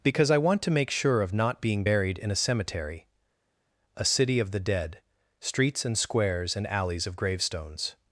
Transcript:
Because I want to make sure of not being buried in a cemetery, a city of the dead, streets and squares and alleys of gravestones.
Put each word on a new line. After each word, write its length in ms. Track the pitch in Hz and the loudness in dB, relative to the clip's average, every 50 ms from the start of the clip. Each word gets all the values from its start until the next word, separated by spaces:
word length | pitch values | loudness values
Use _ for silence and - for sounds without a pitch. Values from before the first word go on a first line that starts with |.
| _ | _
Because 280 | 139 131 - 151 139 | 0 4 4 4 4
I 60 | 156 | 4
want 240 | 147 151 175 196 202 - | 4 4 2 2 2 2
to 80 | 180 | 2
make 180 | 160 147 139 - | 2 2 2 0
sure 320 | - - - 139 127 110 | -2 0 2 2 4 4
of 120 | 101 90 98 | 2 2 2
not 300 | 107 110 117 123 _ | 2 2 2 0 _
being 240 | - 113 107 101 | 0 0 0 2
buried 380 | 95 104 104 104 95 95 95 - | 2 4 4 4 2 0 -2 -4
in 120 | - 104 | -4 -4
a 40 | 98 | -2
cemetery, 720 | - - - 123 113 95 - - 87 78 76 82 - _ _ _ _ _ _ _ _ _ _ _ _ _ _ _ _ _ _ _ | -2 0 0 0 -2 -2 -4 -6 -6 -6 -8 -10 -12 _ _ _ _ _ _ _ _ _ _ _ _ _ _ _ _ _ _ _
a 80 | - 104 | -4 -2
city 340 | - - - 135 123 127 120 | -2 2 2 2 2 2 0
of 140 | 110 98 | 0 0
the 80 | 98 104 | -4 -4
dead, 400 | 92 107 101 90 80 78 78 - _ _ _ _ _ _ _ _ | -2 0 -2 -2 -2 -6 -10 -14 _ _ _ _ _ _ _ _
streets 440 | - - - - 131 143 139 - - | -10 -4 0 2 2 2 0 -2 -4
and 140 | 123 113 - | -2 -2 -2
squares 580 | - - - 117 104 98 90 87 90 87 - | -2 0 0 2 2 2 0 -2 -4 -4 -4
and 100 | 101 104 - | -4 -4 -2
alleys 380 | 104 101 95 90 87 87 - | -2 -2 -2 -2 -2 -4 -4
of 100 | 98 92 | -6 -6
gravestones. 800 | - 104 95 95 90 - - - 85 78 78 78 76 - - - _ _ _ | -4 -2 -2 -2 -2 -4 -4 -4 -8 -10 -10 -10 -8 -10 -10 -10 _ _ _